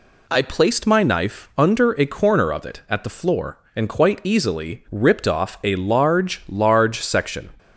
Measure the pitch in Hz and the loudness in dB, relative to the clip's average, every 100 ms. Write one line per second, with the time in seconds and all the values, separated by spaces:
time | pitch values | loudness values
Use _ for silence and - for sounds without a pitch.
0 | _ _ _ 151 139 - 175 - - 214 | _ _ _ -2 -2 2 0 2 2 2
1 | 170 87 92 - - - 160 226 240 220 | 2 0 -2 -6 -10 0 2 4 2 2
2 | 139 - 202 196 82 76 73 - - 104 | -2 0 2 2 0 -2 -8 -16 -6 -6
3 | 107 - 180 131 71 - _ - 110 - | -6 -6 -2 -2 -4 -12 _ -6 -4 2
4 | 170 208 185 220 127 80 80 - - 101 | 2 2 0 0 0 -4 -8 -12 -10 0
5 | 131 220 - 80 95 - 104 95 95 117 | 2 2 0 -2 -4 -4 -4 -2 0 2
6 | 151 175 185 - - 98 107 113 113 113 | 2 2 -2 -8 -8 0 4 4 2 -2
7 | - 101 - - - - _ | -2 -2 -2 -12 -14 -20 _